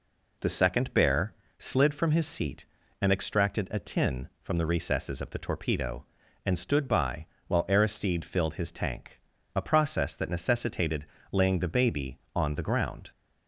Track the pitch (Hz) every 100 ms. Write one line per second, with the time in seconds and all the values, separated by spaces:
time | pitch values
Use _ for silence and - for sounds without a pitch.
0 | _ _ _ _ 87 - 92 - 131 113
1 | 73 69 98 _ _ _ - 127 147 147
2 | 160 160 - - 76 - - _ _ _
3 | 98 98 - 104 101 - 95 107 - -
4 | 117 64 67 _ - 87 80 85 - 71
5 | - 69 78 - - 78 - 87 62 58
6 | - _ _ _ 101 90 - 147 135 101
7 | 65 69 - _ _ 87 - 98 107 -
8 | 98 85 - 92 80 - 85 - 73 58
9 | - - _ _ _ - - 156 151 -
10 | 71 - 85 87 - - - - 80 78
11 | - _ - 98 95 92 85 123 123 76
12 | 65 - _ - 76 73 82 123 69 52
13 | - _ _ _